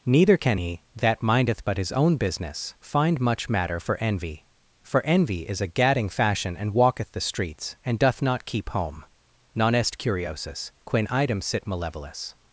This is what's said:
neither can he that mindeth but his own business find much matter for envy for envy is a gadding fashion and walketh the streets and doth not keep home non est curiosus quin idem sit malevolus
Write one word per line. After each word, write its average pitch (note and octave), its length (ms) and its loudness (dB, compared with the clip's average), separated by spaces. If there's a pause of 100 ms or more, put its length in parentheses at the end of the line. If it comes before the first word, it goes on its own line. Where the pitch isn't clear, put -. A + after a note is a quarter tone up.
neither D#3+ 320 6
can A2+ 220 0
he F2 260 -6 (120)
that A2+ 280 2
mindeth A2+ 420 2
but G2+ 120 -2
his G2 160 -2
own D3+ 240 2
business F2+ 640 -4
find D3+ 400 0
much A#2+ 300 0
matter F2 320 -2
for - 160 -2
envy F2+ 480 -4 (360)
for - 240 0
envy C#3+ 360 2
is F#2+ 200 -6
a G2 60 0
gadding B2 420 2
fashion G2+ 480 0
and G#2 160 -4
walketh B2 400 2
the G2+ 80 -8
streets - 640 -6
and A#2 140 -2
doth C3+ 240 2
not B2+ 220 0
keep - 240 -6
home D2+ 360 -4 (500)
non A2+ 200 2
est A#2+ 240 0
curiosus E2+ 720 -6 (140)
quin A2 260 0
idem B2 300 0
sit - 260 -4
malevolus E2 680 -8 (180)